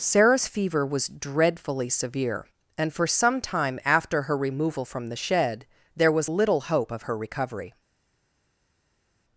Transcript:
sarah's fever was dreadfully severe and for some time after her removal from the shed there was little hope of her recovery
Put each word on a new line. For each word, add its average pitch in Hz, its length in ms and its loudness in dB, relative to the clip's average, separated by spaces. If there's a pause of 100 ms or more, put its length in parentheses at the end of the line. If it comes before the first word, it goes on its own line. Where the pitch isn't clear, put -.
sarah's 233 460 4
fever 170 360 0
was 139 240 -2
dreadfully 143 800 -2
severe 123 600 -4 (300)
and 160 160 -2
for 170 120 0
some 240 360 0
time 139 420 -4
after 156 380 2
her 143 160 -2
removal 139 480 -2
from 120 220 -8
the 113 100 -8
shed 127 480 0 (280)
there 160 180 6
was 156 180 0
little 180 420 2
hope 135 240 0
of 117 120 -6
her 117 140 -4
recovery 110 580 -6 (1600)